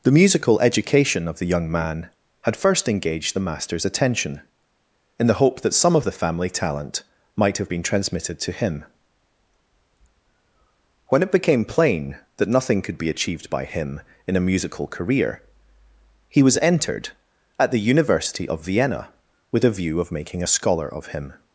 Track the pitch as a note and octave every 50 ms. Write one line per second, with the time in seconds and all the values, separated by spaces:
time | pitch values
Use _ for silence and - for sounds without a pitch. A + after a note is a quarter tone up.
0 | _ B2+ C3+ D#3 F#3+ G3 - D#3+ - B2 A2 - - B2 A#2+ - - - - C#3+
1 | C#3+ - - F#2+ E2+ E2 D#2+ - F2+ F2 F2 F2 E2+ D#2+ E2+ E2 E2 D#2+ D#2+ E2
2 | E2+ - _ _ _ _ _ _ - A#2 A2 - - G3 F#3 - - B2+ G#2+ F#2+
3 | - E2 D#2+ D#2+ D#2 - - F#2+ F#2+ F2 D#2 D2 - - F2 E2 - F#2+ - -
4 | C#3 B2+ A#2 - - D2+ C#2+ C#2+ - _ _ _ _ _ _ _ _ _ _ _
5 | _ _ _ - A#2 A#2+ G#2 A2 C3+ B2+ - - - G#2 - - - F3 E3 D#3
6 | A#2+ G2+ - - - E2 E2 E2+ F2+ F#2 - - F#2+ E2 D2 D2 D2 C#2 - -
7 | - _ _ _ _ _ _ - G#2+ G2+ F#2+ - G2 - F2+ F2 E2+ - G#2 G2+
8 | F#2+ - - F2 - - F2 - - - F2 - A#2+ G2 D#2 D2 - _ _ _
9 | _ _ _ _ _ _ _ _ _ _ _ _ _ _ _ _ _ _ _ _
10 | _ _ _ _ _ _ _ _ _ _ _ _ _ _ _ _ _ _ _ _
11 | _ _ C3 C#3 F#3 F#3+ - F3+ - - D3+ A#2+ G#2 - - - E3 C#3+ G2 D#2
12 | C#2+ C2+ C#2 - _ _ _ - G2+ F#2 A#2+ C3 - - A#2 F#2+ - - E2 -
13 | E2 D#2+ D2+ - - - F2 D#2 - - - C2+ C#2 - - F2 D2+ C#2 C#2 D2+
14 | - _ - _ _ - F#2+ F2+ F2+ F#2 F#2+ F#2 - E2 - - D2 - - -
15 | F2 F#2+ C3+ C3 F2 A1 A1+ - - _ _ _ _ _ _ _ _ _ _ _
16 | _ _ _ _ _ _ - D3 C3+ C3 B2+ C#3+ - E3+ F3+ D#3 - - B1+ G#1+
17 | - - - _ _ _ _ _ _ _ _ - C3+ - - A2+ G2+ A#2 C3 D#3+
18 | D#3 - F#2 D#2 - - - - F2+ - - D2+ D#2+ F2+ F#2+ A2 C3 C#3 F#2 A#1+
19 | - - _ _ _ _ _ _ _ _ - A2+ A#2 B2 G#2 F#2+ F2 D#2+ D#2 E2+
20 | F2 - F2 D2+ D2 - - F2+ F2 E2+ - - - G#2+ F2+ E2 D2+ - - D2+
21 | D2+ - - D2+ C#2+ C#2+ C2+ - _ _